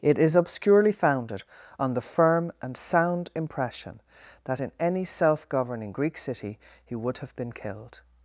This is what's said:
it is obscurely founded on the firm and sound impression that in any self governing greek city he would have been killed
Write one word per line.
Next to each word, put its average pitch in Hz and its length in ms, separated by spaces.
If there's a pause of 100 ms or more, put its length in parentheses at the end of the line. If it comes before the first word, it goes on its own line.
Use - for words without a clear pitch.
it 147 160
is 156 180
obscurely 202 580
founded 123 500 (340)
on 131 160
the 120 80
firm 165 600
and 127 160
sound 175 580
impression 139 640 (460)
that 139 160
in 131 200
any 185 260
self 156 440
governing 120 440
greek 147 260
city 107 420 (240)
he 123 120
would 120 240
have - 180
been 120 160
killed 107 480 (240)